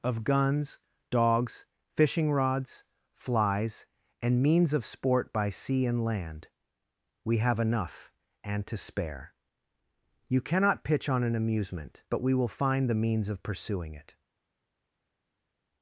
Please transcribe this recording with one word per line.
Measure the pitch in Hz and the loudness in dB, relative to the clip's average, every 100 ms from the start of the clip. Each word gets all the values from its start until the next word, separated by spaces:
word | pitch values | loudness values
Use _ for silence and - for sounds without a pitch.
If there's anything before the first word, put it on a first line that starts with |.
Of | 127 113 | -2 -2
guns, | 113 139 135 143 147 - _ _ _ | 0 2 2 0 -2 -8 _ _ _
dogs, | 120 117 113 123 - - _ _ | 2 4 2 0 -8 -14 _ _
fishing | - 151 - 156 | 2 2 2 0
rods, | 143 131 135 131 - _ _ _ | 2 0 -2 -4 -12 _ _ _
flies, | _ - 120 104 101 113 - - _ _ _ | _ -2 2 4 2 0 -4 -12 _ _ _
and | 120 123 | 0 2
means | 139 170 165 | 4 4 4
of | 139 | 2
sport | - - 131 127 - | -4 -4 0 0 0
by | 110 104 | -2 -2
sea | - - 131 | -2 -2 0
and | 127 120 | 0 0
land, | 113 107 82 80 - _ _ _ _ _ _ _ | 0 -2 -4 -10 -14 _ _ _ _ _ _ _
we | 110 113 | -2 0
have | 123 113 | 2 0
enough | 113 117 87 - - _ _ _ | 0 0 -2 -8 -20 _ _ _
and | 104 104 | -6 -6
to | 104 110 | -4 -6
spare; | - - 82 69 67 _ _ _ _ _ _ _ _ _ _ | -4 -4 -6 -8 -14 _ _ _ _ _ _ _ _ _ _
you | 127 | -2
cannot | - 180 202 151 | 0 2 2 0
pitch | - 151 - | 0 0 2
on | 127 | 0
an | 120 | 0
amusement | 117 113 110 98 87 73 - _ | 0 0 0 -2 -6 -10 -16 _
but | 120 | -2
we | 131 | 2
will | 131 120 | 2 0
find | - 139 135 131 | 0 -2 0 0
the | |
means | 110 113 110 101 | 2 2 0 -2
of | 101 | -6
pursuing | - 98 - 98 80 | -6 -6 -4 -4 -6
it. | 76 - _ _ _ _ _ _ _ _ _ _ _ _ _ _ _ _ _ | -12 -18 _ _ _ _ _ _ _ _ _ _ _ _ _ _ _ _ _